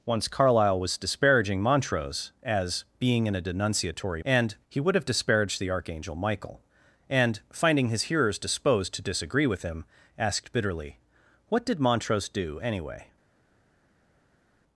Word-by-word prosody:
Once 115 -4 0
Carlyle 110 -8 +4
was 90 0 -1
disparaging 100 -1 +3
Montrose, 110 - 0
as 95 -5 -2
(being 120 -3 +2
in 100 - -1
a 95 - -3
denunciatory 95 -2 -2
and) 120 -4 +3
he 140 - -4
would 195 +7 +2
have 195 - +2
disparaged 105 -5 +2
the 95 - -3
Archangel 85 -4 -6
Michael; - - -5 0.5
and, 120 -5 +3
finding 145 -8 +3
his 110 -4 0
hearers 145 -11 +1
disposed - - 0
to - - -5
disagree - - 0
with - - -1
him, 80 -3 -8 0.3
asked - - -2
bitterly: 85 - -4 0.5
"What 235 +3 0
did 245 - -1
Montrose 115 -5 +1
do 85 -7 -6
anyway?" 105 -10 -6
105 Hz, 140 wpm, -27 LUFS, 95-125 Hz, 0.5 s, Carlyle